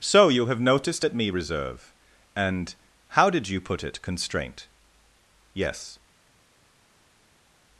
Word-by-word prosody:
"So 200 -2 +8
you 125 -4 +3
have 130 -3 -1
noticed 140 +7 +2
at 155 - +1
me 110 -3 0
reserve... 80 -9 -6 0.4
and, 95 -3 -2 0.3
how 190 +2 +6
did 120 - -2
you 95 -1 -3
put 90 - -6
it - - -9
constraint?" 90 -2 -5 0.9
"Yes." - - -6
115 Hz, 115 wpm, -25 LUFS, 95-155 Hz, 0.9 s, So